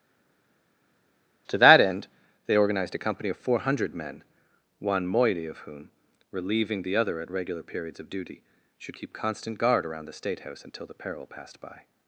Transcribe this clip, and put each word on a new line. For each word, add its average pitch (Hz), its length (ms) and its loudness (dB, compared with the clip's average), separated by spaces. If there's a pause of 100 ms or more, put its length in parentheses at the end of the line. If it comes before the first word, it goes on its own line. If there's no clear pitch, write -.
(1500)
To - 100 4
that 139 220 12
end, 95 280 2 (380)
they 107 100 4
organized 101 400 2
a - 80 -8
company 107 240 -4
of 92 80 -2
four 123 240 0
hundred 117 340 -2
men; 73 300 -10 (560)
one 98 260 0
moiety 95 400 0
of 78 120 -10
whom, 73 320 -16 (420)
relieving 98 500 -2
the 92 140 -2
other 98 240 0
at 82 100 -10
regular 90 320 -4
periods 82 380 -10
of 80 100 -14
duty, 90 320 -10 (360)
should - 200 -14
keep - 160 -12
constant 110 460 -6
guard 117 280 2
around 80 200 -8
the 78 80 -14
state 95 260 -6
house 73 240 -14
until - 220 -14
the - 80 -18
peril 78 320 -10
passed - 340 -18
by. - 220 -16 (260)